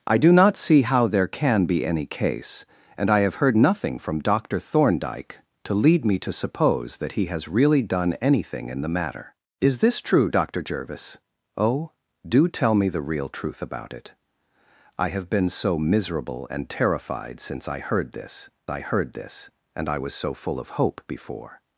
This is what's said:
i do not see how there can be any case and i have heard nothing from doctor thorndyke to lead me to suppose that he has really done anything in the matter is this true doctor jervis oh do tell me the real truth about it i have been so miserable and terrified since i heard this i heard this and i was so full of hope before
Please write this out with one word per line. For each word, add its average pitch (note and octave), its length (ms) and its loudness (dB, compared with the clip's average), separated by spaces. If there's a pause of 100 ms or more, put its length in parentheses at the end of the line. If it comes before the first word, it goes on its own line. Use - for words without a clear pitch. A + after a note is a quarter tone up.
i A2 100 2
do D#3 140 6
not F#3 260 6
see D3+ 240 4
how A#2+ 260 2
there F#2+ 200 2
can A2+ 380 2
be D#2+ 200 0
any D#2+ 200 -2
case - 600 -6 (320)
and G2 120 -2
i G#2+ 100 4
have G2+ 160 0
heard C3 220 2
nothing A2 440 2
from D#2+ 220 -4
doctor G#2 360 -2
thorndyke F2 840 0 (260)
to G#2 80 -4
lead B2+ 320 4
me G2 140 2
to - 120 -6
suppose C#2 680 -2
that - 160 -6
he G2 120 0
has E2 240 -8
really C#3 320 4
done F2+ 400 0
anything F2+ 480 0
in C2+ 120 -6
the D#2 60 -4
matter E2 480 -6 (260)
is C3+ 180 2
this A#3 200 4
true B2 300 2
doctor F2 320 0
jervis D2 560 -8 (400)
oh C3 340 0 (340)
do C3+ 220 4
tell A#2 260 0
me G2 140 4
the E2 140 -2
real C#2 260 -4
truth - 340 -8
about A1+ 300 -10
it - 220 -16 (840)
i F2+ 120 -2
have F#2 200 -6
been F#2 200 2
so F2+ 280 0
miserable D#2 720 -2
and C#2 200 -8
terrified B1+ 720 -4
since - 260 -8
i C#2+ 120 -6
heard E2 340 -2
this - 360 -14 (200)
i C#2+ 120 -6
heard E2+ 340 -2
this - 360 -12 (280)
and D#2 100 -4
i D2 120 -2
was C#2 140 -6
so C#2+ 200 -4
full C2+ 260 -6
of A#1 120 -12
hope - 360 -2
before A#1+ 540 -12 (160)